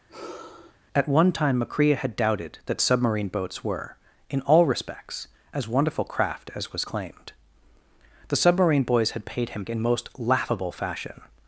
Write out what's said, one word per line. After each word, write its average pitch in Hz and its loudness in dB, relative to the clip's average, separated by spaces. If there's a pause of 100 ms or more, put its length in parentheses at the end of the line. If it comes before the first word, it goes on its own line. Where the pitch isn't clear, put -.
(920)
At 143 0
one 160 4
time 139 0
McCrea 147 2
had - -4
doubted 107 -2
that 110 -4
submarine 113 2
boats 95 -4
were, 98 -6 (320)
in 135 -2
all 160 6
respects, - -6 (240)
as 117 -4
wonderful 123 0
craft - -4
as - -8
was - -6
claimed. - -8 (960)
The 135 2
submarine 175 4
boys 117 2
had 110 -8
paid 120 -4
him 104 -6
in 113 -4
most 120 0
laughable 110 0
fashion. - -8 (260)